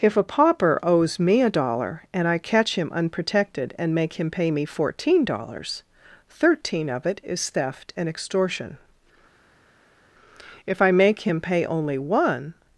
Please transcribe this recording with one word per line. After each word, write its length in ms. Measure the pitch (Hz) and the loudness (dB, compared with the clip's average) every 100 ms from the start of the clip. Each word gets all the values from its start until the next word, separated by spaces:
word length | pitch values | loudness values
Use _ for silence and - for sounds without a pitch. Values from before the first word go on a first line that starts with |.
If 160 | 214 208 | 4 2
a 60 | |
pauper 560 | 196 - 320 330 175 - | 0 2 2 4 2 2
owes 380 | 165 170 165 - | 2 2 2 0
me 240 | 175 233 | 2 4
a 60 | 240 | 2
dollar 520 | 175 131 117 104 160 - | 0 0 -2 -4 -6 -8
and 160 | 185 170 | -2 0
I 120 | 170 | -2
catch 360 | - 226 220 | 2 0 2
him 160 | - 156 | -2 -4
unprotected 840 | - 165 - 170 202 202 - 123 - | -2 -2 -4 -2 0 0 -6 -8 -4
and 160 | 165 | -2
make 200 | 160 160 | 0 -2
him 180 | - 160 | -4 -6
pay 180 | 185 165 | -2 0
me 160 | 147 | 0
fourteen 580 | 151 - 147 - 294 359 | -4 -2 -4 -2 2 2
dollars 600 | 240 107 113 113 - - _ _ - - _ | 2 -2 -6 -12 -12 -12 _ _ -20 -20 _
thirteen 640 | - 320 330 - 170 151 | 2 2 2 -2 -4 -2
of 160 | 123 | -2
it 160 | 175 202 | -4 -6
is 280 | - 175 - | -8 -8 -4
"theft 420 | 180 135 - - | -4 -4 -8 -14
and 140 | - 165 | -6 -6
extortion." 680 | 160 - 190 185 - 120 - _ _ _ _ _ _ _ _ _ _ _ _ _ _ _ - - - | -6 -4 -2 -2 -4 -10 -16 _ _ _ _ _ _ _ _ _ _ _ _ _ _ _ -20 -20 -16
If 160 | - 190 | -8 2
I 100 | 190 | 4
make 360 | 185 196 214 - | 6 6 4 -2
him 160 | 165 | -2
pay 200 | 170 175 | 0 -2
only 360 | - 165 151 139 | 0 -2 -2 -4
one 560 | 139 233 330 127 151 - _ | -2 0 0 -2 -8 -16 _